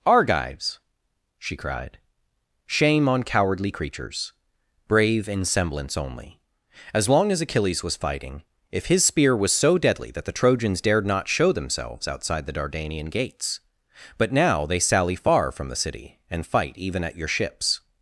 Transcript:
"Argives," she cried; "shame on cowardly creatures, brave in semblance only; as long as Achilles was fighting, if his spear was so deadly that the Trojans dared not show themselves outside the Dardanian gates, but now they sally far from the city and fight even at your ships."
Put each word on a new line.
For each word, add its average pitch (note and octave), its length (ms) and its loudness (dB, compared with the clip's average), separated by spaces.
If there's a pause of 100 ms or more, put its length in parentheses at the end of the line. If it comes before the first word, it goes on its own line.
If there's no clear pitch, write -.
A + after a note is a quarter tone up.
"Argives," F#2+ 760 2 (580)
she - 180 -8
cried; C2 440 -8 (680)
"shame D3+ 400 2
on C3 160 2
cowardly G2 480 0
creatures, - 640 -8 (560)
brave G#2+ 400 4
in G2 160 -2
semblance D2 540 -2
only; B1+ 420 -10 (540)
as G#2+ 160 2
long F#3+ 220 4
as E3+ 100 -2
Achilles G2+ 420 0
was E2+ 140 -4
fighting, C#2+ 440 -6 (300)
if - 140 -4
his F3+ 180 4
spear C3+ 320 4
was G2 160 2
so E3+ 260 4
deadly G2+ 340 0
that - 120 -8
the G2 80 -6
Trojans A#2 480 2
dared G#2+ 260 2
not G2 220 -2
show F3+ 240 2
themselves A#1+ 560 -6
outside C#2+ 380 -4
the C#2+ 80 -8
Dardanian D#2 560 -6
gates, - 500 -6 (560)
but A2 160 0
now B2+ 340 2
they F2 140 0
sally F#2 360 2
far F#2+ 360 2
from C2+ 180 -10
the B1 60 -10
city - 460 -8 (100)
and E2 160 -6
fight E2 320 -2
even F#2 240 -4
at E2 140 -6
your D#2+ 120 -6
ships." - 520 -4 (220)